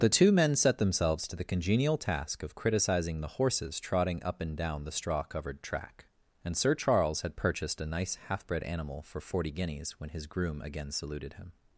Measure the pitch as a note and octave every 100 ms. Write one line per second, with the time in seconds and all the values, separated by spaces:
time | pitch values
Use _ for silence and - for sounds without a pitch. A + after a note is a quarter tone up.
0 | A2+ - G3 F#3+ D#3 C#3+ C3+ A#2+ G2 -
1 | E2 D#2+ - E2+ F2+ F#2 E2+ A2+ C#3+ D#3
2 | - D2+ D2 - D#2 - A2+ G#2+ - F2+
3 | E2 D#2+ D2+ - C3 - D#2+ - - F#2
4 | F2+ E2+ - - E2+ D#2 E2 D2+ D2 -
5 | - D2+ - D#2+ C#2+ C#2+ - D2+ - -
6 | - _ _ _ F2 E2 C3 D3+ - A2
7 | D#2+ D#2 E2+ - F2+ E2 D2+ - D#2 E2
8 | F#2+ - - G2 - E2 - E2+ D2 C#2+
9 | - - - F#2 D#2+ D2+ F2 D2 C#2 -
10 | D#2 D#2+ D2+ F2+ F2 D2 D2 C#2+ D2 -
11 | D2 D2 C#2 - F2+ - _